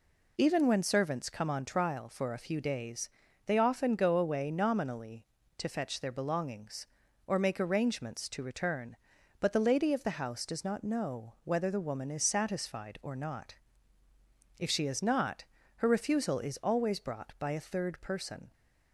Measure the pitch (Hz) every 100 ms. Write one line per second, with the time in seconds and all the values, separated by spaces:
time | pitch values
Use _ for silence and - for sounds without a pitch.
0 | _ _ _ - 294 339 269 208 185 208
1 | 175 127 - - 160 139 127 180 175 135
2 | 113 - 127 117 - 156 143 131 117 117
3 | - _ _ _ - 214 233 254 254 214
4 | 185 170 170 143 143 160 214 226 139 117
5 | 113 113 _ _ _ - 165 - 131 -
6 | 139 127 139 165 151 107 101 - - _
7 | _ _ - 190 190 190 180 202 240 -
8 | 117 - - - 127 - 180 147 120 117
9 | _ _ _ _ 196 220 220 277 311 277
10 | 214 160 127 120 - 165 190 202 208 226
11 | 180 123 113 - - 170 190 196 156 135
12 | 135 151 - 202 214 190 - 113 107 -
13 | - 131 151 123 - - _ _ _ _
14 | _ _ _ _ _ - 165 - 147 127
15 | 202 262 131 - - _ _ _ 233 226
16 | - 302 254 135 139 135 190 233 233 190
17 | - 110 - - 147 156 - 185 180 170
18 | - 190 - - - _ _ _ _